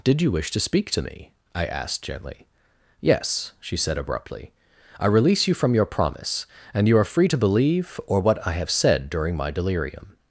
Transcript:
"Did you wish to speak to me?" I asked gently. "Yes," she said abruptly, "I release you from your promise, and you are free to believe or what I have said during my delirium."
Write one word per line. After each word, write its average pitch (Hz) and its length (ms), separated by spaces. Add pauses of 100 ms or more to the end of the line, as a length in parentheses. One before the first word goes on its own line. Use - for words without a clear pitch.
"Did 147 180
you 165 100
wish 78 200
to - 80
speak - 320
to 85 100
me?" - 300 (220)
I 87 120
asked - 380
gently. - 440 (520)
"Yes," - 600
she - 180
said 80 200
abruptly, 62 540 (480)
"I 98 80
release 113 400
you 92 60
from 123 220
your 107 100
promise, - 600 (280)
and 104 140
you 113 100
are 107 80
free 170 220
to 156 100
believe 131 720
or 98 120
what 104 260
I 90 80
have 82 180
said 71 380
during 82 260
my 73 160
delirium." 85 640 (160)